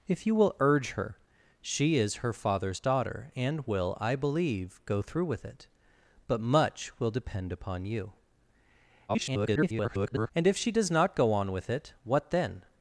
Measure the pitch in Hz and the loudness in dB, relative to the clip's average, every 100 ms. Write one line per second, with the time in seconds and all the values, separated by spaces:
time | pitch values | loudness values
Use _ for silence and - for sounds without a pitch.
0 | - 180 220 220 202 - 139 147 123 - | -2 -2 2 6 4 6 4 4 2 -6
1 | 101 - _ _ _ _ - - 147 147 | -6 -10 _ _ _ _ -8 0 2 4
2 | 104 - 120 110 110 98 95 92 131 131 | 2 -2 -6 -2 0 0 0 -2 0 0
3 | 117 - 113 - 127 156 127 98 90 - | -2 -8 -10 -4 -4 -4 -2 0 0 -2
4 | 110 135 143 151 175 101 92 - - 104 | -2 -2 0 0 0 -2 -6 -12 -4 -2
5 | - 160 175 113 - - - _ _ _ | -2 -4 -2 -4 -8 -16 -20 _ _ _
6 | _ - - 117 113 147 127 - - - | _ -20 -4 -2 4 4 2 -2 -16 -4
7 | 117 117 - 98 92 90 - 90 95 110 | -2 -2 -4 -6 -6 -6 -6 -6 -4 -6
8 | 101 - _ _ _ _ _ _ _ _ | -6 -14 _ _ _ _ _ _ _ _
9 | - - - 123 110 104 - 113 107 98 | -4 -2 0 -2 0 2 2 0 -2 -2
10 | 101 110 113 - 170 196 233 226 190 160 | -2 -2 -2 2 2 2 -2 0 2 2
11 | 185 - 117 104 98 95 - 123 - - | 2 2 2 2 0 -4 -4 -6 -6 -18
12 | 110 143 - 170 127 92 - _ | -2 -2 0 -2 -2 -8 -18 _